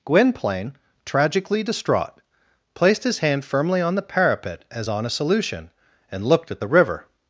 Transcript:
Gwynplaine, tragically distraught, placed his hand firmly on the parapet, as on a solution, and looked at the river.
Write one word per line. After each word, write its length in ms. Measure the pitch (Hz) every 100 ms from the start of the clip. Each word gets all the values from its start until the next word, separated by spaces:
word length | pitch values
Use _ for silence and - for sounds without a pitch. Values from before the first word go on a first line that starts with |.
Gwynplaine, 680 | - 165 254 240 104 92 110 - _ _
tragically 580 | - 135 151 190 190 208
distraught, 580 | 220 226 - 107 80 _ _ _ _ _ _
placed 300 | - 180 214
his 160 | 254 -
hand 260 | 156 139
firmly 360 | 135 139 165 185
on 140 | 170
the 60 | 190
parapet, 640 | - - 170 104 95 85 _
as 180 | 117 110
on 180 | 104 117
a 40 |
solution, 600 | - 147 214 - 85 80 _ _ _ _
and 160 | 95 110
looked 260 | 160 -
at 100 | 95
the 80 | 104
river. 380 | 170 107 80 - _